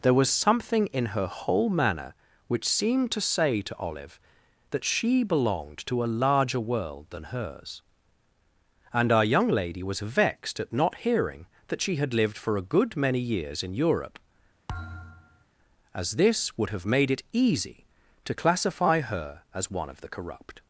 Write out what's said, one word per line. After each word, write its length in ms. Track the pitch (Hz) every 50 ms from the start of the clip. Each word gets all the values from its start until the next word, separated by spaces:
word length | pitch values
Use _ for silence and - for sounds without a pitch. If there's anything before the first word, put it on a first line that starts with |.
There 120 | - 127 127
was 160 | 131 135 131
something 560 | - - - 202 226 240 - - 233 220 208
in 200 | - - 131 120
her 200 | 110 98 101 98
whole 420 | 90 - - - - 90 202 226 233
manner 460 | 190 160 135 110 87 78 67 67 - _ _ _ _ _ _
which 200 | _ 120 113 -
seemed 440 | - - - 202 220 254 262 254 240
to 100 | - 214
say 400 | - - - - 165 147 120 104
to 140 | 95 - -
Olive 420 | - 98 85 78 71 71 - - - _ _ _ _ _ _ _ _ _ _
that 120 | - 143 -
she 400 | - - - - 233 254 254 240
belonged 600 | 190 180 147 123 110 98 82 73 73 76 - -
to 180 | - 127 120 120
a 100 | 117 113
larger 460 | 113 131 135 143 139 135 123 - 123
world 460 | 110 110 120 113 90 78 71 71 76 _
than 140 | 87 80 80
hers; 580 | - 123 127 110 80 67 - - - - - _ _ _ _ _ _ _ _ _ _ _ _ _ _ _ _ _ _ _ _ _ -
and 200 | - 120 120 113
our 120 | 117 110 107
young 240 | 107 127 170 233
lady 360 | 240 156 107 90 87 85 87 92
was 160 | 95 98 -
vexed 600 | 101 107 127 202 208 131 - _ - - - -
at 140 | 107 - 117
not 220 | 123 156 180 -
hearing 500 | - - 233 247 196 110 78 69 71 85 - _ _ _
that 140 | - - -
she 160 | - 196 185
had 180 | 139 147 135 120
lived 240 | 113 110 107 107 -
for 180 | - 113 107
a 80 | 101 92
good 320 | - - 175 254 226 -
many 220 | 143 139 131 127 127
years 420 | 123 120 113 92 76 71 73 -
in 140 | 92 92 95
Europe, 420 | 110 156 170 131 87 67 - _ - _ _ _ _ _ _ _ _ _ - - 87 78 78 85 87 - - - - - _ _ _ _ _ _ _ _ _ _ _ _ _ _
as 240 | - 90 - 104 120
this 380 | 180 226 220 - - - -
would 140 | - 107 95
have 140 | 104 92 87
made 240 | 104 120 139 143 131
it 140 | 135 - - _
easy 540 | - 233 262 240 160 110 - - - - _ _ _ _ _ _ _ _ _
to 80 | -
classify 680 | 120 - - 160 180 180 - 202 - - 180 170 160 165
her 420 | 139 117 110 87 76 71 73 80 _ _ -
as 160 | 95 95 -
one 200 | 95 90 78 69
of 120 | 67 -
the 60 | -
corrupt. 520 | - - - 87 85 65 - - - - - _